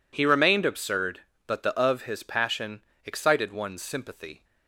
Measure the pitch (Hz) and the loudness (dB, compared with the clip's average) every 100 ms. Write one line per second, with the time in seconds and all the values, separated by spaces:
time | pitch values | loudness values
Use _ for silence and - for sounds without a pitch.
0 | _ - 143 143 160 202 165 - - 98 | _ 0 4 6 6 4 0 -2 -4 -2
1 | 92 90 _ _ - 107 104 113 131 127 | -2 -6 _ _ -6 -2 -2 2 2 0
2 | - 107 - 117 117 - 110 107 _ _ | -4 -10 -4 0 0 -2 -6 -10 _ _
3 | - - 156 151 104 101 101 92 - 139 | -14 0 2 2 2 -4 -6 -6 -8 -8
4 | - - 80 78 _ _ | -8 -14 -16 -16 _ _